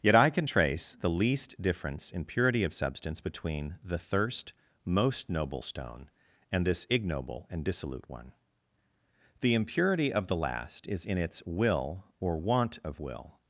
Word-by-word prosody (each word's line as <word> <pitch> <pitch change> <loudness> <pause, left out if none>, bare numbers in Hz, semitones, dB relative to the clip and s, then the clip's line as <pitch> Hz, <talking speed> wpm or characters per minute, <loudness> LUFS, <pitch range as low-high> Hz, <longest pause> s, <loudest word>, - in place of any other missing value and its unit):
Yet 105 +1 +8
I 145 +7 +10
can 170 -3 0
trace 80 - +3
the 90 - +1
least 120 +9 +1
difference 85 -6 -2
in 85 - -5
purity 120 +5 +3
of - - 0
substance - - -3
between 75 0 -5
the 85 -2 -4
thirst 100 +8 -1 0.3
most 100 +9 +2
noble 75 -6 -3
stone, - - -9 0.4
and 90 -1 +2
this 90 -1 +3
ignoble 80 - -1
and 80 -4 -6
dissolute 65 -2 -3
one. 65 -1 -14 1.1
The 120 -2 +5
impurity 160 - +2
of 105 -3 0
the 95 - 0
last 65 -7 -4
is 95 -5 -3
in 95 -3 -1
its 85 -2 -2
will 95 0 0
or 90 -3 -1
want 120 +8 +1
of - - -8
will. 65 -3 -11
90 Hz, 160 wpm, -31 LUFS, 80-115 Hz, 1.1 s, I